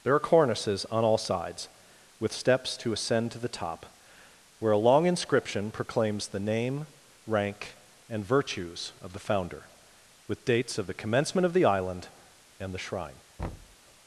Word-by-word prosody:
There 135 - +4
are - - +5
cornices 115 - +3
on 115 0 0
all 110 -1 +5
sides, 110 0 -4 0.5
with - - -2
steps 125 0 +2
to 120 -3 -3
ascend 115 +2 0
to 115 - -11
the 120 +1 -5
top, - - -9 0.6
where 110 -1 +2
a 105 - +6
long 125 +9 +7
inscription 115 - +1
proclaims 105 -1 -2
the 100 - -6
name, 120 +8 -2 0.4
rank, 105 -2 -2 0.3
and 110 -3 -5
virtues 105 -9 -1
of - - -15
the - - -11
founder, - - -3 0.6
with - - -7
dates 120 -1 +1
of 105 - -4
the - - -6
commencement 140 - +1
of 180 - +1
the 185 - +5
island 95 -2 +1 0.5
and 95 -1 -8
the 95 - -8
shrine. - - -7
110 Hz, 160 wpm, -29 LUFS, 105-130 Hz, 0.6 s, long